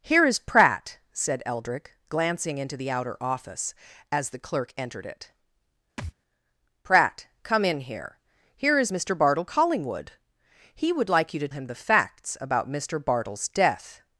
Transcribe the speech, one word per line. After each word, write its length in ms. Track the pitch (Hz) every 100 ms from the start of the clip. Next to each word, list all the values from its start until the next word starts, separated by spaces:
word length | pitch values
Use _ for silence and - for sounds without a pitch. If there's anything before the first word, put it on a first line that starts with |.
"Here 220 | - 320
is 140 | 302 226
Pratt," 580 | - 233 165 98 - - _
said 300 | - - 131
Eldrick, 500 | - 120 117 131 - _ _
glancing 480 | 156 165 170 165 143
into 180 | 135
the 140 | 135 131
outer 320 | 127 123 -
office 540 | 127 127 - 92 - - - - _
as 200 | 147 139
the 80 | 127
clerk 340 | - 151 123
entered 300 | - 127 104
it. 260 | - - - _ _ _ _ _ _ - - _ _ _ _ _ _ _
"Pratt, 460 | - 185 135 - - _
come 220 | - 220
in 140 | 190 147
here 400 | 123 104 57 _ _ _ _ _
here 200 | 285 294
is 140 | 240
Mister 240 | 185 -
Bartle 320 | 175 147 143
Collingwood, 680 | 175 - 339 277 135 87 73 _ _ _ _ _ _
He 180 | - 320
would 200 | 339 190
like 240 | 170 160
you 40 | 156
to 100 | 143
him 160 | 143 127
the 120 | 120
facts 580 | - 214 98 _ - -
about 280 | 135 123 -
Mister 300 | 143 - 156
Bartle's 480 | 151 123 110 104 -
death." 540 | - 175 117 - - _